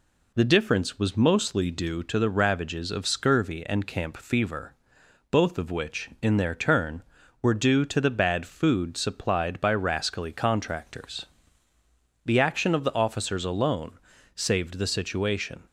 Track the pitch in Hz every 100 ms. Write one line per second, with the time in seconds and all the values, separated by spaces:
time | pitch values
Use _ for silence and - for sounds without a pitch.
0 | _ _ _ - 117 180 214 101 87 -
1 | 98 101 135 202 - 101 90 85 85 82
2 | 85 110 110 95 101 92 82 85 87 101
3 | - - 135 135 87 82 - 104 98 -
4 | 82 - - 123 101 78 - _ _ _
5 | _ _ _ 147 180 - 85 85 76 -
6 | - - 113 104 87 82 - 143 80 82
7 | - _ _ _ 120 110 127 135 143 147
8 | 135 113 92 87 87 - 160 107 85 -
9 | - - - 90 85 - 104 107 92 80
10 | - - 82 - 117 110 - 80 - -
11 | - - - _ _ _ _ _ _ _
12 | _ _ - 117 143 - 185 160 135 113
13 | 110 - - 95 90 92 143 98 82 -
14 | _ - _ - - 95 85 90 98 -
15 | 90 95 101 101 - - -